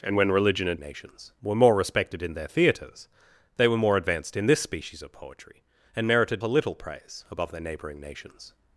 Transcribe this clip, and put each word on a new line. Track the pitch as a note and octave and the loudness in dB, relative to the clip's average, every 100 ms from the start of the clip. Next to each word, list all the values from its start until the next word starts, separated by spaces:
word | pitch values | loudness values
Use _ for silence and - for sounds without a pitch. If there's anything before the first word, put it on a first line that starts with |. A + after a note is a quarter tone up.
And | F#2+ | 0
when | G2+ G2 | 2 4
religion | F#2+ G#2 F#2+ F2+ | 4 2 2 -2
and | E2 | -4
nations | D2 C#2+ - - - _ | -8 -16 -18 -20 -20 _
were | G#2 | -4
more | G#2+ B2 | 6 6
respected | G2+ F2+ A2 F#2 F2 | 6 2 -2 -4 -6
in | E2+ | -8
their | D#2+ D#2 | -8 -6
theatres, | - E3+ - - - - _ _ _ _ - | 2 2 2 -10 -18 -20 _ _ _ _ 0
they | A#2+ | 2
were | A2+ | 4
more | G#2+ G2 | 4 2
advanced | F2+ E2 - | 2 -4 -4
in | G2 G#2+ | -2 2
this | D3+ | 2
species | - D#2+ - - | 0 -10 -10 -16
of | C#2+ | -18
poetry, | - C2+ C2+ - - _ _ _ | -16 -18 -18 -20 -20 _ _ _
and | - A2+ | -4 2
merited | A#2+ A2 A2 | 2 2 0
a | A2+ | 0
little | C#3+ G#2+ E2 | 0 0 -8
praise, | E2 D2 _ - - | -12 -14 _ -20 -12
above | - E2+ | -6 -6
their | E2+ | -6
neighbouring | E2 D#2 D#2 D2 | -8 -8 -10 -12
nations. | D2 C#2+ - _ - _ _ | -14 -16 -18 _ -20 _ _